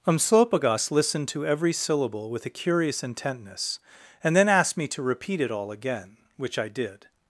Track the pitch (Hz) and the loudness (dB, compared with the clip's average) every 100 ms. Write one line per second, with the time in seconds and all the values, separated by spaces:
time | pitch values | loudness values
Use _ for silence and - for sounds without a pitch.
0 | - 160 - 220 233 175 131 113 - 151 | 2 2 6 6 6 4 2 0 2 2
1 | 147 156 139 151 151 147 170 160 - 151 | 2 -2 -4 -4 -2 0 0 0 -2 0
2 | 127 104 110 117 123 - 180 170 160 135 | 0 -4 -6 -6 -8 -6 0 2 0 -2
3 | 127 117 139 127 101 92 - - _ - | -8 -6 -6 -6 -12 -8 -8 -8 _ -20
4 | - _ 160 175 202 190 165 - 143 - | -20 _ 2 4 6 4 2 -2 -6 -4
5 | 127 123 - 190 123 107 101 104 131 117 | -2 -4 -4 -4 -2 -4 -8 -8 -6 -6
6 | 92 107 _ - 127 - 110 107 110 98 | -8 -20 _ -10 -6 -4 -4 -4 -6 -8
7 | - _ | -20 _